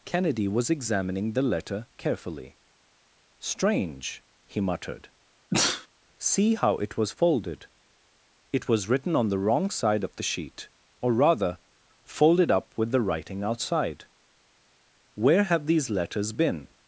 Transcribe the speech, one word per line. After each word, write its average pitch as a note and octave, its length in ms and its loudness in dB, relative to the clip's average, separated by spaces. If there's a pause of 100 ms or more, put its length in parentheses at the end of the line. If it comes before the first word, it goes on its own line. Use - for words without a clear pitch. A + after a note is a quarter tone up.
Kennedy C#3+ 420 0
was A2 220 0
examining G#2 640 0
the B2+ 80 0
letter G#2 460 -2 (100)
carefully. D#2+ 580 -6 (800)
"Strange," G2+ 880 -4 (220)
he - 140 -6
muttered. F2+ 500 -4 (1080)
"See G#3+ 360 2
how G#2+ 240 2
it - 200 -4
was A2 140 0
folded. G#2+ 540 0 (880)
It - 160 -2
was G#2 200 2
written C3+ 280 0
on A2+ 120 2
the G2 100 2
wrong B2 320 2
side G#2+ 340 0
of - 120 -8
the G#2+ 100 -8
sheet, - 420 -8 (340)
or B2 120 2
rather A2+ 440 2 (460)
folded E3 460 4
up - 260 0
with A2+ 160 0
the B2+ 100 2
writing F#2+ 420 -4
outside. A2+ 600 -4 (1080)
Where D3+ 300 4
have E3+ 220 0
these D3+ 240 0
letters G2+ 420 -2
been?" A2 380 -2 (180)